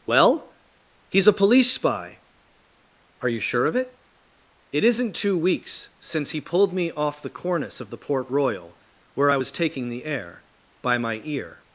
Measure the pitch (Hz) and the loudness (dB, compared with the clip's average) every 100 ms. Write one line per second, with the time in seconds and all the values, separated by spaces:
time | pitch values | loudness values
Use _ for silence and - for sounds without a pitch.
0 | - 123 180 311 - _ _ _ _ _ | 2 6 6 4 -4 _ _ _ _ _
1 | _ 190 196 - - 254 247 - 151 104 | _ 4 4 4 4 6 6 2 0 -2
2 | 90 101 _ _ _ _ _ _ _ _ | -10 -18 _ _ _ _ _ _ _ _
3 | _ _ 127 117 - 120 139 226 254 _ | _ _ -4 -2 -2 0 0 0 -4 _
4 | _ _ _ _ _ _ _ 147 220 233 | _ _ _ _ _ _ _ 2 4 4
5 | 240 - 202 185 175 160 - - - _ | 0 -2 -2 0 0 -2 -4 -8 -10 _
6 | - 156 143 156 - 175 196 185 170 151 | -6 -4 -2 -6 -2 2 2 0 -4 -2
7 | 151 - 123 - 180 175 110 - 110 113 | -4 -4 -12 -8 -4 -4 -4 -8 -10 -12
8 | - 135 117 139 135 98 85 - _ _ | -4 -4 0 0 0 -2 -10 -20 _ _
9 | _ - 143 139 135 - 165 135 120 120 | _ 0 2 2 0 0 -2 -2 -6 -8
10 | 151 139 87 90 _ _ _ _ 123 123 | -6 -8 -8 -16 _ _ _ _ -2 0
11 | 117 110 151 143 85 - _ | 0 -4 -4 -6 -6 -14 _